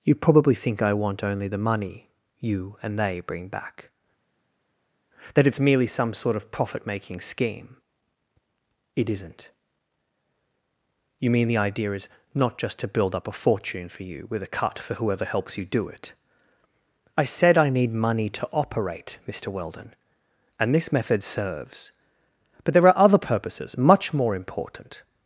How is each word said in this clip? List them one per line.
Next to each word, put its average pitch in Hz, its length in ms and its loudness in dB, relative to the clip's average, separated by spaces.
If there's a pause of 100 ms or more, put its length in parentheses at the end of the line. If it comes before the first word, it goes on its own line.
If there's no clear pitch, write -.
"You 151 120 4
probably 147 400 6
think 117 260 -4
I 104 120 4
want 104 300 -2
only 101 240 -2
the 101 120 -6
money 107 500 -2 (300)
you 101 420 -4
and 104 160 -6
they 95 220 -2
bring 87 300 -10
back, - 420 -12 (1400)
that 143 120 6
it's 135 120 2
merely 135 260 4
some 113 300 -2
sort 117 200 -2
of - 160 -8
profit - 360 -6
making 95 340 -8
scheme. - 560 -6 (1160)
It 117 160 0
isn't." 95 400 -10 (1700)
"You 127 100 0
mean 120 200 4
the 117 80 2
idea 104 360 0
is 98 160 -8 (240)
not 127 240 0
just - 220 -6
to 120 80 -4
build 98 280 0
up 90 120 -6
a 104 60 -8
fortune 95 560 -2
for - 160 -14
you 82 260 -12
with 110 100 -4
a 95 60 -8
cut - 320 -4
for - 160 -6
whoever 98 300 -2
helps - 300 -4
you 95 120 -8
do 107 200 -2
it?" - 280 -18 (1000)
"I 151 100 0
said 170 340 4
I 147 100 4
need 127 240 2
money 110 380 0
to - 200 -8
operate, 98 760 -6
Mister - 240 -8
Weldon, 95 440 -10 (640)
and 113 140 2
this 160 180 0
method 117 320 0
serves. - 680 -6 (720)
But - 80 0
there 175 140 8
are - 100 8
other 196 220 8
purposes, - 580 -4
much 156 380 4
more 117 200 0
important. - 680 -10 (220)